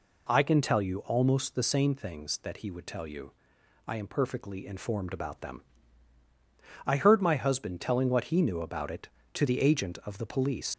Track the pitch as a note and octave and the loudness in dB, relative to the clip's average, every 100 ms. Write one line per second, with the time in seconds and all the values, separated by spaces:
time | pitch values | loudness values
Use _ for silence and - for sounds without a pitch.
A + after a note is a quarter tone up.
0 | _ _ - B2 C#3+ D3+ - A2+ F#2+ F#2+ | _ _ 2 2 6 4 4 2 2 -4
1 | - A#2+ C3 C3+ - - A2+ C#3 C#3+ C3+ | 0 2 4 2 0 -2 0 2 2 0
2 | F#2+ D#2 D2+ - G2 E2 G#2 F2 E2+ G2 | -6 -8 -8 -6 -6 -6 -8 -8 -10 -8
3 | D#2+ D2 C#2 _ _ _ _ _ - A2+ | -8 -8 -12 _ _ _ _ _ -6 -6
4 | G2+ - B2+ B2 G2+ G2 G2+ G2 - G#2 | -4 -2 -2 -2 -8 -10 -8 -8 -4 -4
5 | F#2 E2 D#2+ D2 D2 B1+ _ _ _ _ | -4 -6 -6 -8 -10 -12 _ _ _ _
6 | _ _ _ _ _ _ - - - C#3 | _ _ _ _ _ _ -20 -8 -2 4
7 | G3 A3 F#3 C#3+ C#3 C3 F#2+ F2 - B2 | 6 6 4 2 2 0 -2 -4 0 2
8 | C3 B2 - E3+ D3+ E2+ D#2+ D#2+ - E2 | 4 2 2 2 2 0 -4 -4 -4 -6
9 | - _ _ - C3+ B2+ C#3 D3+ F#2 - | -10 _ _ -2 0 4 4 2 -2 -6
10 | - G2 A2+ - C3 A#2+ - | -10 -8 -4 0 0 -2 -6